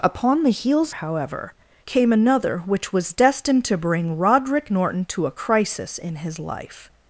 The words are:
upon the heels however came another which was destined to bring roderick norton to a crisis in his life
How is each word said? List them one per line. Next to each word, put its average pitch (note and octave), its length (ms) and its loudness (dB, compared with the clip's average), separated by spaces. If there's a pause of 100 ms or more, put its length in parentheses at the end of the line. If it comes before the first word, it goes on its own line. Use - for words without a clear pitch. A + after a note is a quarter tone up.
upon B3+ 400 2
the C#4+ 60 4
heels D4 440 0
however D#3 600 -8 (320)
came B3 260 2
another A3 540 2
which G3 280 -4
was F3+ 200 -2
destined C4 520 4
to G3 120 0
bring E3 400 -2
roderick C4+ 540 2
norton F#3 360 0
to D#3 200 -4
a C3 40 -2
crisis - 680 -2
in E3 180 -8
his D#3+ 220 -8
life - 520 -12 (180)